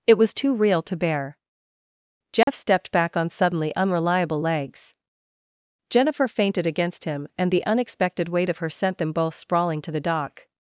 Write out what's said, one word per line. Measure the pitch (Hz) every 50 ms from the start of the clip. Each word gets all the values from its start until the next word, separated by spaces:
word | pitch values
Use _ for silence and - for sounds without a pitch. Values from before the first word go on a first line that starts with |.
| _
It | - 226
was | 180 226 214 -
too | - - 277 262
real | 214 214 208 190 165 160
to | - 190
bear. | 160 175 165 156 143 139 135 147 _ _ _ _ _ _ _ _ _ _ _ _ _ _ _ _ _ _ _ -
Jeff | - 226 277 -
stepped | - - - 190 180 _ -
back | - 175 170 170 -
on | 175 165 170
suddenly | - - 185 180 170 160 156 156 -
unreliable | - 190 196 180 170 165 175 175 185 180 147 160 151
legs. | 156 165 165 151 139 139 - - - - _ _ _ _ _ _ _ _ _ _ _ _ _ _ _ _ _ _ _ _
Jennifer | - 240 269 311 294 - 277
fainted | 240 - - 208 196 190 185 165
against | 170 151 - 175 175 - - -
him | 170 147 143 143 - _
and | - 180 180
the | 170 175 -
unexpected | - 220 240 247 - - _ 190 180 _ - 170 170
weight | 170 175 180 180
of | 165 -
her | 170 160
sent | - - 202 190 185
them | - 165 156
both | 156 165 165 160 160
sprawling | - - - 180 170 175 175 160 151
to | - -
the | 151 156
dock. | 147 170 165 156 143 - _ - - _ _ _ _